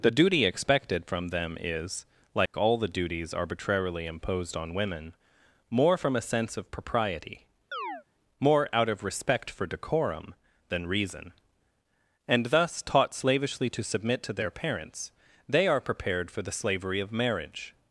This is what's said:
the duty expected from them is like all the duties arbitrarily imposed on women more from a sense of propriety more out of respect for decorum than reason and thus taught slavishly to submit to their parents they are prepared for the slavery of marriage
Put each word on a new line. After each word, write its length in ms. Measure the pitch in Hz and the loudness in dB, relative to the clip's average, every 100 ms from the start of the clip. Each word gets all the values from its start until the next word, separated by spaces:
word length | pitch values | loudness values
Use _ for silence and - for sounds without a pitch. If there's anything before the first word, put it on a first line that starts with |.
the 100 | 117 | 4
duty 340 | 117 190 175 | 6 6 6
expected 600 | 98 - - 139 - 87 | 2 2 2 2 2 -4
from 220 | - 90 90 | -2 -4 -2
them 300 | 87 82 82 | -2 -4 -6
is 460 | 85 80 85 - - _ _ | -4 -4 -4 -10 -12 _ _
like 240 | 107 92 - | 0 0 4
all 220 | 107 117 | 2 4
the 80 | 104 | 0
duties 480 | 92 87 85 82 | 0 -2 -4 -4
arbitrarily 720 | 87 85 90 - 98 92 85 82 | -4 -4 -4 0 0 0 -4 -6
imposed 500 | 82 - 92 87 82 | -6 -2 -2 -2 -6
on 160 | 82 | -4
women 400 | 87 104 82 80 - _ _ _ _ _ | -2 -2 -4 -10 -16 _ _ _ _ _
more 260 | 117 156 | 4 4
from 220 | 180 147 | 4 2
a 60 | 127 | 0
sense 340 | - 117 113 | 0 -2 0
of 160 | - - | -6 -8
propriety 760 | - - 120 107 80 - - _ _ _ - - - _ _ _ _ | -12 -2 0 0 -4 -10 -16 _ _ _ -8 -8 -10 _ _ _ _
more 300 | 139 151 147 | 4 4 4
out 160 | 117 113 | 2 2
of 140 | 107 | 0
respect 480 | 98 - - 123 - | -4 -4 0 0 -2
for 160 | - 90 | -8 -6
decorum 720 | - - 160 131 80 - - _ _ _ | -6 -2 0 0 -4 -10 -18 _ _ _
than 180 | 87 87 | -4 0
reason 460 | 101 98 78 87 _ _ _ _ _ _ _ _ _ - | 0 -2 -6 -16 _ _ _ _ _ _ _ _ _ 2
and 180 | 123 117 | 2 4
thus 340 | 151 170 - | 4 2 -2
taught 320 | - 143 123 | 2 4 4
slavishly 560 | - 131 135 139 - 123 | 2 2 2 0 -2 -2
to 120 | - | -2
submit 400 | - 104 113 123 | -4 -2 0 -2
to 100 | - | -2
their 200 | 107 104 | -4 -4
parents 580 | - 165 104 78 - - _ _ _ - | -4 -4 -4 -6 -12 -14 _ _ _ 0
they 180 | 139 190 | 2 4
are 140 | 139 | 2
prepared 500 | - 113 104 90 87 | 0 -4 0 -2 -2
for 120 | - | -6
the 100 | 95 | -6
slavery 480 | - 110 95 95 95 | -4 -2 0 0 -2
of 100 | 98 | -2
marriage 640 | 113 120 98 76 - - _ _ | 0 0 0 -6 -12 -16 _ _